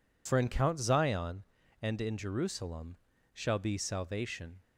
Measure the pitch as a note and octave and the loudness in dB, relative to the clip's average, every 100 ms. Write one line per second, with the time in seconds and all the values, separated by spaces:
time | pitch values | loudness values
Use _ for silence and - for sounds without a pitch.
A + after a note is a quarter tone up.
0 | _ _ - C3 B2 - C#3 D#3+ A2+ C3+ | _ _ 2 2 4 2 2 2 4 4
1 | D#3 F#2+ E2+ F#2+ - _ _ _ A2 A2 | 6 2 -2 -6 -10 _ _ _ -2 0
2 | A2 G#2+ G2+ G#2 F#3 - F2+ E2 E2 F2+ | -2 -2 -2 0 -2 -4 -6 -6 -8 -14
3 | _ _ _ - - G#2+ G#2 G2+ - F#2+ | _ _ _ -4 0 2 2 -2 -2 -4
4 | F2+ G2+ A#2 - E2+ F#2 _ | -2 -4 -4 -6 -10 -14 _